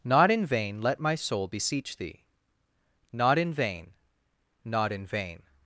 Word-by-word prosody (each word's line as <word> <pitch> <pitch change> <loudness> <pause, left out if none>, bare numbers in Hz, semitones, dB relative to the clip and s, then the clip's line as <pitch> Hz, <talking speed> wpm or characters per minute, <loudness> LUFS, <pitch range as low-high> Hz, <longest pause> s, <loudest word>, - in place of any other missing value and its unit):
Not 140 - +7
in 220 -3 +2
vain 110 -6 -2
let 120 - 0
my 155 0 +1
soul 155 -11 -3
beseech 110 +9 -3
thee! - - -11 0.9
Not 125 +4 +4
in 170 0 +1
vain! 95 - -3 0.7
not 110 -2 0
in 100 -1 -7
vain! 95 -4 -6
115 Hz, 150 wpm, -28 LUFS, 100-150 Hz, 0.9 s, Not